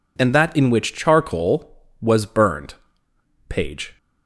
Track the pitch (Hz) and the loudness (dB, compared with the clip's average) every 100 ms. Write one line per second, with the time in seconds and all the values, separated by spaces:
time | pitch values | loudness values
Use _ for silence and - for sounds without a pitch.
0 | _ - 127 143 160 156 131 113 - - | _ -4 0 2 0 0 2 2 -2 -4
1 | - 156 156 82 85 151 - - _ _ | 2 2 2 -4 -2 -2 -4 -20 _ _
2 | 110 110 104 - 104 73 73 - _ _ | 0 0 0 0 0 0 -14 -20 _ _
3 | _ _ _ _ _ - 73 73 - _ | _ _ _ _ _ -6 -6 -10 -14 _
4 | _ _ | _ _